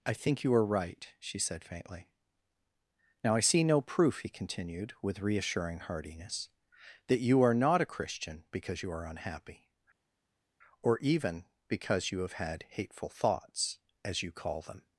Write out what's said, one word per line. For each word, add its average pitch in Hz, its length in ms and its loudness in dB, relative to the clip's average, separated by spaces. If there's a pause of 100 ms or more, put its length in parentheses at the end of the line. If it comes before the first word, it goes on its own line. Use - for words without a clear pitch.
"I 120 80 0
think 143 300 0
you 131 100 4
are 113 120 6
right," 95 420 -2 (120)
she - 180 -10
said 85 260 -4
faintly. 87 480 -12 (1120)
"Now, 110 120 6
I 113 40 4
see 160 240 4
no 156 180 6
proof," - 380 4
he - 100 -6
continued, 87 640 -6 (100)
with 98 160 -2
reassuring 95 600 0
heartiness, 80 720 -8 (580)
"that 123 120 4
you 127 240 6
are 120 100 6
not 147 280 4
a - 100 -2
Christian - 580 -8
because 90 320 -6
you 95 100 -6
are 82 140 -6
unhappy, 82 640 -12 (1160)
or 117 160 4
even 120 460 0 (220)
because 101 440 -2
you 95 80 -4
have 92 140 -4
had 82 300 -6
'hateful - 460 -8
thoughts,' - 680 -2 (240)
as 92 180 -4
you 87 100 -8
call 78 300 -6
them. - 240 -16 (120)